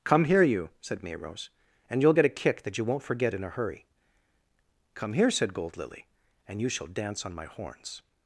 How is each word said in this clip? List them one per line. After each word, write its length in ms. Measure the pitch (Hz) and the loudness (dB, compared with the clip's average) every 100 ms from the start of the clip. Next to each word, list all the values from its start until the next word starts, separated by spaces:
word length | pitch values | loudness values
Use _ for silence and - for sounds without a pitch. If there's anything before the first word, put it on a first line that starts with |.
"Come 220 | - 156 | 6 4
here, 160 | 156 190 | 6 6
you!" 300 | 165 101 80 _ | 6 2 -4 _
said 200 | - 104 | -10 -8
Mayrose, 480 | 87 82 78 82 - _ _ _ _ | -8 -10 -10 -12 -16 _ _ _ _
"and 120 | 123 | 4
you'll 120 | 147 | 6
get 140 | 160 143 | 6 4
a 140 | - | 4
kick 220 | 147 - | 0 0
that 160 | - 98 | -6 -4
you 60 | |
won't 180 | 113 139 | -2 -2
forget 320 | - 123 120 | -4 0 0
in 100 | 95 | -2
a 60 | 95 | -6
hurry!" 380 | 123 107 73 _ _ _ _ _ _ _ _ _ _ _ | -4 -6 -6 _ _ _ _ _ _ _ _ _ _ _
"Come 200 | - 107 | -8 -4
here," 160 | 113 240 | 2 2
said 240 | - 104 | 2 -2
Gold 220 | 92 82 - | -2 -8 -8
Lily, 300 | 69 - _ _ _ _ - | -10 -12 _ _ _ _ -12
"and 140 | 101 | -4
you 80 | 123 | -4
shall 180 | - 76 | -4 -6
dance 380 | 95 104 104 | -6 -6 -6
on 100 | 98 | -8
my 100 | 82 | -10
horns!" 580 | 80 - 85 - - - _ _ | -12 -10 -12 -12 -16 -16 _ _